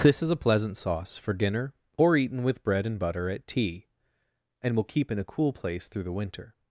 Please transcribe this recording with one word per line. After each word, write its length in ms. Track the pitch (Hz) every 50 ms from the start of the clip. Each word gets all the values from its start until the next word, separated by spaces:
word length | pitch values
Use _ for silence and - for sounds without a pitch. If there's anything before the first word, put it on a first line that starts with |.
| -
This 200 | 147 139 - 160
is 80 | 160
a 40 | 170
pleasant 420 | - - 120 110 107 107 107 95
sauce 420 | - - 98 85 80 90 - - -
for 120 | - -
dinner, 440 | 101 95 104 101 101 113 127 139 _ _ _ _ _
or 220 | - 160 175 165
eaten 240 | 147 131 123 131 127
with 220 | 123 131 127 - _
bread 240 | 107 98 98 101
and 100 | 113 113
butter 320 | 101 90 85 87 87 90 92
at 160 | 95 - _
tea, 400 | - - 135 113 92 85 95 _ _ _ _ _ _ _ _ _ _ _ _ _ _ _ _
and 160 | - 123 117
will 80 | 113 104
keep 280 | - - 151 139 -
in 80 | 113 101
a 40 | 95
cool 300 | - - - 156 143 123
place 340 | - - 90 85 90 -
through 140 | - - 104
the 100 | 90 90
winter. 440 | 87 101 104 95 - - 76 - _ _ _ _